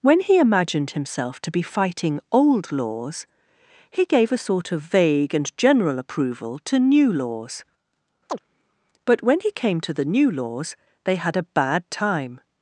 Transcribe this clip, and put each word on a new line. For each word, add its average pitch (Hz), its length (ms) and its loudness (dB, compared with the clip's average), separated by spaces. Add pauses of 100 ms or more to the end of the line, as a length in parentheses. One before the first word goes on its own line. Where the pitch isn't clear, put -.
When 311 180 4
he 370 180 4
imagined 180 520 2
himself 135 500 -6
to 165 100 -8
be 175 100 -2
fighting 175 600 -4 (100)
old 262 400 2
laws 120 560 -6 (640)
he 370 140 0
gave 233 260 2
a 208 60 0
sort 185 340 -4
of 160 100 -4
vague 156 540 2
and 147 220 -2
general 214 420 2
approval 127 600 -6
to - 200 -2
new 269 340 4
laws. 117 500 -6 (1400)
But - 180 2
when 285 180 2
he 415 140 -2
came 180 280 -2
to 160 140 -8
the 139 100 -2
new 240 260 2
laws 127 460 -8 (280)
they 185 100 0
had 170 220 -4
a 175 120 -4
bad 151 400 0
time. 143 520 -4 (200)